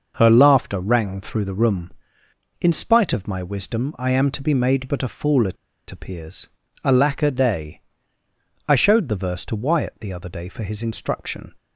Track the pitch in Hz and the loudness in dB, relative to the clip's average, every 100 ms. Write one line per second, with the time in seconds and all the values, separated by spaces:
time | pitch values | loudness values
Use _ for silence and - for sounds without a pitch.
0 | _ - 113 117 143 139 - 95 98 120 | _ 2 6 8 8 4 2 -6 0 0
1 | 101 95 - 113 98 95 113 95 87 - | 0 -6 -4 -4 -4 0 0 0 -6 -16
2 | _ _ _ _ _ _ 170 165 - 233 | _ _ _ _ _ _ 0 0 2 2
3 | 202 110 98 92 90 101 - 113 135 - | 4 -2 -4 -6 -4 -6 -4 -4 -4 -4
4 | 127 131 143 139 143 139 123 135 127 135 | -2 2 0 0 0 0 2 0 -2 -4
5 | 127 - 147 143 98 - _ _ - 95 | -4 -4 0 2 2 -2 _ _ -16 -12
6 | - 87 80 - - _ _ _ 143 127 | -10 -10 -8 -10 -12 _ _ _ 2 4
7 | 143 139 147 127 127 87 78 - _ _ | 2 0 -2 2 0 0 -6 -14 _ _
8 | _ _ _ _ _ _ - 143 - 220 | _ _ _ _ _ _ 0 2 4 2
9 | 139 98 95 90 - 107 123 165 107 _ | 0 -2 -2 -4 -4 -4 0 -2 -2 _
10 | 101 90 90 85 87 - 104 107 113 107 | -8 -8 -8 -8 -10 -8 -6 -4 -2 -2
11 | - - - - - _ _ | -2 -6 -6 -8 -12 _ _